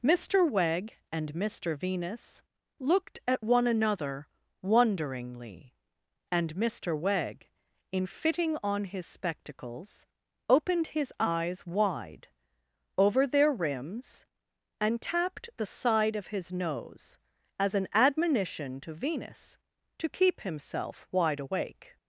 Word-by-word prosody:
Mister 360 Hz, +6 st, +6 dB
Wegg 190 Hz, -, +1 dB, 0.2 s
and 155 Hz, -2 st, -4 dB
Mister 175 Hz, -3 st, -1 dB
Venus 185 Hz, +6 st, -3 dB, 0.4 s
looked 350 Hz, +9 st, +1 dB
at 255 Hz, -2 st, +2 dB
one 245 Hz, +2 st, +5 dB
another 200 Hz, -12 st, 0 dB, 0.3 s
wonderingly: 130 Hz, -, 0 dB, 0.6 s
and 170 Hz, -3 st, +1 dB
Mister 205 Hz, -5 st, 0 dB
Wegg, 195 Hz, +6 st, -1 dB, 0.4 s
in 185 Hz, 0 st, 0 dB
fitting 320 Hz, -, 0 dB
on 205 Hz, 0 st, 0 dB
his 185 Hz, -2 st, -6 dB
spectacles, 160 Hz, -, -7 dB, 0.4 s
opened 320 Hz, +3 st, +4 dB
his 290 Hz, -3 st, -1 dB
eyes 170 Hz, +2 st, 0 dB
wide, 180 Hz, -, -1 dB, 0.7 s
over 205 Hz, +8 st, +5 dB
their 290 Hz, +2 st, +5 dB
rims, 165 Hz, -, -4 dB, 0.5 s
and 220 Hz, +2 st, +2 dB
tapped 355 Hz, -, -1 dB
the 220 Hz, -, -2 dB
side 220 Hz, -1 st, +2 dB
of 210 Hz, 0 st, -6 dB
his 185 Hz, -3 st, -3 dB
nose: 180 Hz, -5 st, -5 dB, 0.4 s
as 200 Hz, 0 st, +2 dB
an 195 Hz, -1 st, +1 dB
admonition 220 Hz, -, +3 dB
to 160 Hz, -, -9 dB
Venus 280 Hz, -, -5 dB, 0.4 s
to 320 Hz, -, -1 dB
keep 370 Hz, +3 st, +3 dB
himself 160 Hz, -9 st, -5 dB
wide 160 Hz, -6 st, +2 dB
awake. 135 Hz, -, -5 dB
200 Hz, 115 wpm, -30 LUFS, 165-245 Hz, 0.7 s, Mister